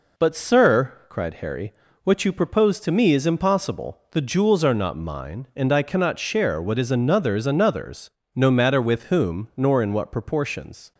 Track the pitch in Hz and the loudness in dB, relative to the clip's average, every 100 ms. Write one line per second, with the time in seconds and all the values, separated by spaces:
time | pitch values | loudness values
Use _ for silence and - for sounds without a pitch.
0 | _ _ 165 160 - 240 208 117 131 - | _ _ -2 0 2 4 6 4 0 -8
1 | _ - 82 80 80 67 101 _ _ _ | _ -6 -6 -6 -10 -8 -10 _ _ _
2 | - 196 196 180 170 214 214 - - 170 | 0 0 0 -2 -2 2 2 0 -2 2
3 | 220 143 151 165 190 196 - 95 60 - | 4 4 0 0 0 0 -2 -8 -10 -14
4 | _ 160 127 180 208 196 151 110 92 76 | _ -4 -2 0 2 4 2 2 -2 -4
5 | 82 71 67 95 131 - 131 143 143 185 | -8 -8 -10 -12 -12 -4 0 0 0 -2
6 | 175 - - 220 160 78 87 117 120 127 | -2 -4 -4 -2 0 -2 -2 -2 -2 0
7 | 123 202 139 101 127 147 214 101 - - | 2 0 0 -2 -2 2 0 0 -10 -14
8 | - _ _ 123 131 127 123 135 117 117 | -18 _ _ 0 2 4 4 2 2 -2
9 | - 180 98 82 113 - 135 135 104 104 | 0 0 0 -2 -8 -2 2 2 2 -2
10 | - 123 - 156 143 - 71 - - | -4 -8 -4 -4 -4 -8 -12 -18 -20